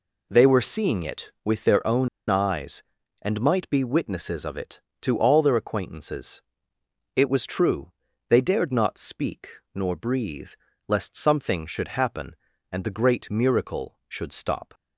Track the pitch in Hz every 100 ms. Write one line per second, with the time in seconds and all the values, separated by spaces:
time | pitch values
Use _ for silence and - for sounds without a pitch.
0 | _ _ _ 107 135 127 - - 208 101
1 | 78 - - _ 107 110 - 101 - 120
2 | 131 _ - 98 98 82 69 - _ _
3 | _ _ - 104 127 190 - 139 127 143
4 | - 90 - 82 78 71 - - _ _
5 | - 123 117 151 143 120 - 107 90 80
6 | - 71 - - _ _ _ _ _ _
7 | _ - 139 127 - - 170 82 71 _
8 | _ _ _ 120 131 208 160 123 107 -
9 | - - 92 82 - - _ 98 92 85
10 | 117 131 104 71 - - _ _ - 104
11 | - - 151 151 - 90 80 - 92 -
12 | 127 - 67 - _ _ _ 92 90 98
13 | 123 123 - 107 127 117 - 78 65 _
14 | _ - 78 - - 73 - _ _